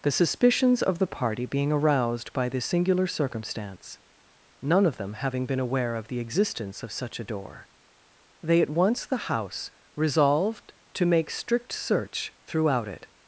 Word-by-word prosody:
The 145 - +2
suspicions 245 - +4
of 185 -2 +1
the 190 - +1
party 120 -5 -3
being 140 +3 -1
aroused 135 -6 +1
by 125 -2 0
this 130 -1 -3
singular 180 +3 +2
circumstance 110 - -5 0.6
(none 175 +8 +4
of 150 - -1
them 100 0 -7
having 130 +2 -2
been 130 0 -2
aware 125 -2 -1
of 110 -1 -7
the 125 -1 -4
existence 115 - -2
of 110 - -10
such 120 +1 -6
a 115 - -6
door), 100 -2 -9 0.7
they 170 +1 +4
at - - +2
once 185 - +2
the 260 -4 -3
house, 110 -5 -3 0.3
resolved 155 +7 +2 0.2
to 180 - +1
make 165 -2 +3
strict 240 +1 -2
search - - -2
throughout 145 -8 +1
it. 100 - -11
140 Hz, 165 wpm, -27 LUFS, 120-175 Hz, 0.7 s, suspicions